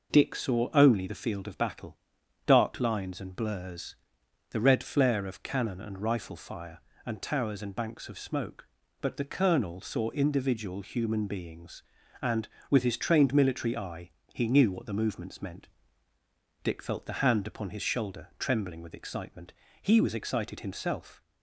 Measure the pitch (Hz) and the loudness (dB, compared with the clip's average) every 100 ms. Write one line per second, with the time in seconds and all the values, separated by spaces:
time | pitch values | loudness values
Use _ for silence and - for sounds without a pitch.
0 | _ 147 143 - - 120 120 147 143 101 | _ 6 6 0 -2 0 2 8 8 6
1 | 92 101 120 101 95 - 113 - 85 - | -2 -4 -4 -4 -6 -2 -4 -2 -14 -14
2 | _ _ _ _ - 131 104 - 120 107 | _ _ _ _ 6 6 6 0 -2 0
3 | 95 92 95 92 110 98 90 87 - - | -4 -8 -10 -4 -4 -4 -8 -10 -14 -18
4 | _ _ _ _ _ 113 123 131 - 147 | _ _ _ _ _ 2 4 4 2 2
5 | 131 107 98 - - 135 113 92 104 95 | 4 2 -2 -8 -6 -4 -2 -6 -10 -4
6 | 110 117 - 90 - 87 85 85 _ _ | -2 -2 -4 -14 -10 -10 -10 -16 _ _
7 | - 107 - 147 110 104 101 95 113 113 | -8 -8 -4 -2 -2 -4 -6 -6 -6 -8
8 | - 104 - 147 113 - _ _ _ _ | -12 -12 -6 -4 -4 -10 _ _ _ _
9 | 135 135 135 - 190 160 92 90 - 131 | -6 -4 -8 0 2 4 0 -6 -6 -2
10 | 113 - 143 139 131 113 104 95 98 120 | -2 2 2 2 0 0 -2 -6 -4 -2
11 | 113 110 104 98 87 82 87 - _ _ | 0 0 -2 -4 -6 -12 -16 -20 _ _
12 | _ - 131 113 110 - - 139 123 - | _ -6 -2 -2 -4 -16 2 4 4 -2
13 | - 165 139 143 131 127 117 120 95 85 | 2 6 6 6 2 0 -4 -4 -6 -10
14 | 87 _ _ - 113 135 113 92 - 104 | -14 _ _ -2 4 6 6 2 -4 0
15 | 110 - 90 - 92 85 - _ _ _ | 0 -2 -10 -8 -10 -10 -18 _ _ _
16 | _ _ _ _ _ _ - - - 107 | _ _ _ _ _ _ -4 -2 -4 -6
17 | - 101 135 113 95 - 98 101 - 127 | -6 0 2 2 -2 -8 -8 -6 -4 -4
18 | 104 90 82 _ - 117 92 82 82 - | -4 -8 -16 _ -2 -2 -2 -8 -12 -12
19 | - 110 92 - 85 _ _ _ - 226 | -8 -8 -8 -14 -18 _ _ _ 2 4
20 | 135 113 - 120 104 90 101 - 180 95 | 4 -2 -2 -2 -2 -6 -8 -6 -4 -6
21 | - - _ _ | -8 -20 _ _